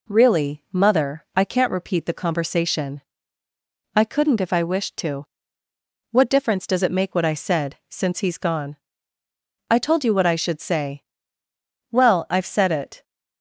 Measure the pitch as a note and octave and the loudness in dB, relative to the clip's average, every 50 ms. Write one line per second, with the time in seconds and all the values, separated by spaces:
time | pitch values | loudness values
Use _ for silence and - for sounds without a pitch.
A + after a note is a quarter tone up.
0 | _ - G3+ G#3+ B3 B3+ G3+ D#3+ D3 C#3+ D3+ - _ _ - F3+ F#3+ G#3 G3 E3 | _ 0 4 4 4 6 4 2 0 -2 -4 -8 _ _ -2 2 2 4 4 2
1 | D3 C#3 D3 D#3+ _ _ _ F#3+ G3 _ - B3 B3+ B3 G3 F3+ _ - G3 E3+ | -2 -2 -6 -12 _ _ _ 0 0 _ 0 0 0 0 -2 -6 _ -2 -4 -2
2 | - - E3 - - E3+ D#3+ E3+ E3 - - E3+ E3+ - - D#3+ C#3+ C#3 C#3 C#3+ | -2 -4 -8 -4 -4 -4 -2 -2 -4 -2 -2 -2 -2 -2 -4 -6 -6 -6 -10 -12
3 | _ _ _ _ _ _ _ _ _ _ _ _ _ _ _ _ _ _ _ G#3+ | _ _ _ _ _ _ _ _ _ _ _ _ _ _ _ _ _ _ _ 0
4 | A3 _ - D4 D4+ D#4 B3+ - F#3+ - - E3+ E3+ E3+ F3+ G3 - - _ - | 0 _ 0 0 2 2 2 0 0 0 0 -2 0 0 -2 -4 -4 -6 _ -6
5 | - D#3 C#3+ C#3 C#3 _ _ _ _ _ _ _ _ _ _ _ _ _ _ _ | -6 -6 -6 -6 -10 _ _ _ _ _ _ _ _ _ _ _ _ _ _ _
6 | _ _ - A#3+ C4+ A#3 - C#4 - - G3+ F#3+ - - F#3+ F3+ F#3 - F3 F#3 | _ _ 2 2 4 4 2 0 2 2 -2 -2 -2 -2 -2 0 0 0 0 0
7 | G3 F#3 _ F3+ E3 D#3+ D#3 - - - F3+ D#3+ D3 C#3 - _ _ _ - - | -2 0 _ 0 0 0 -2 -4 -2 -2 -2 0 -2 -4 -8 _ _ _ -8 -4
8 | - F3+ F3+ - - F3+ E3 - - E3+ E3 D#3 C#3+ C#3+ D3 _ _ _ _ _ | -4 -2 -2 -2 -4 -4 -4 -2 -4 -4 -4 -4 -6 -8 -12 _ _ _ _ _
9 | _ _ _ _ _ _ _ _ _ _ _ _ _ _ A3+ A#3+ - - D#4+ D#4+ | _ _ _ _ _ _ _ _ _ _ _ _ _ _ 0 0 2 0 0 0
10 | C#4 A#3 G#3 F#3+ F#3 F3 E3 E3 - - E3 - - - F3+ D#3 D3 C#3 C#3 C#3+ | 2 2 2 2 2 2 0 0 -2 -4 -6 -6 -4 -4 -4 -2 -2 -6 -8 -12
11 | _ _ _ _ _ _ _ _ _ _ _ _ _ _ _ _ _ _ - A#3+ | _ _ _ _ _ _ _ _ _ _ _ _ _ _ _ _ _ _ 2 4
12 | B3+ A#3+ G3 E3+ - _ F3 F#3+ F#3 - - A3 F#3+ F3+ E3 D3 C3+ - - - | 4 6 4 2 0 _ -2 -2 -2 -2 0 0 0 2 0 -2 -4 -8 -14 -20
13 | _ _ _ _ _ _ _ _ | _ _ _ _ _ _ _ _